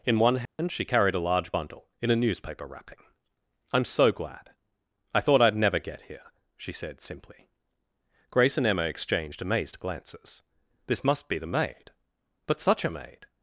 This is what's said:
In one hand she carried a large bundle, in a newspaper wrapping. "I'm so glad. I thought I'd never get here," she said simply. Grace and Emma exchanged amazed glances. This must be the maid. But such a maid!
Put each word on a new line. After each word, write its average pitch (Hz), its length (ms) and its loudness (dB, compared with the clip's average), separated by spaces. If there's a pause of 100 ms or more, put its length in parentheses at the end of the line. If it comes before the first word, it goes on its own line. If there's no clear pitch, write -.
In 113 120 2
one 120 200 6
hand 160 340 -6
she - 140 -4
carried 101 300 2
a 87 140 0
large 90 240 0
bundle, - 360 -6 (140)
in 117 100 0
a 117 40 6
newspaper 90 500 -2
wrapping. - 340 -16 (720)
"I'm 131 100 2
so 117 300 4
glad. - 380 -12 (640)
I 110 60 4
thought 135 220 4
I'd 110 160 6
never 101 220 2
get - 240 -8
here," - 280 -18 (260)
she - 140 -10
said - 300 -10
simply. - 480 -14 (840)
Grace 131 260 4
and 131 100 2
Emma 95 160 2
exchanged 80 580 -4
amazed 90 380 -4
glances. - 640 -10 (440)
This 117 160 -2
must 139 240 0
be 85 120 -4
the 78 80 -8
maid. 101 440 -6 (560)
But - 140 -2
such 208 240 2
a 113 60 -2
maid! 65 340 -12 (180)